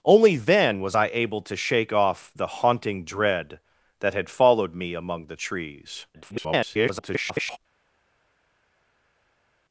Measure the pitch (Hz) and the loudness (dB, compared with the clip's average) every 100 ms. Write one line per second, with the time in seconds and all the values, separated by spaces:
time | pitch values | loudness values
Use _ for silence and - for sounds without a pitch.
0 | - 208 220 147 110 202 147 98 95 107 | 6 8 6 4 2 4 4 0 0 0
1 | 107 117 113 107 - 98 - 120 110 104 | 0 -2 -4 -6 -8 -8 -2 0 0 2
2 | 98 90 - - 92 - 120 117 107 95 | 2 0 -10 -8 -8 2 2 2 -4 -8
3 | 82 98 104 90 76 - _ _ _ _ | -8 -2 0 0 -6 -18 _ _ _ _
4 | 101 101 82 - 127 117 92 87 90 85 | -2 -2 -6 4 4 6 0 -6 -8 -8
5 | 87 85 78 80 - 95 78 71 - - | -8 -10 -10 -14 -10 -8 -10 -14 -18 -20
6 | - - - 104 - 151 110 107 113 92 | -20 -20 -14 -10 -4 -2 -2 -2 -2 -4
7 | - 92 - - - - _ _ _ _ | -8 -6 -4 -6 -8 -12 _ _ _ _
8 | _ _ _ _ _ _ _ _ _ _ | _ _ _ _ _ _ _ _ _ _
9 | _ _ _ _ _ _ _ | _ _ _ _ _ _ _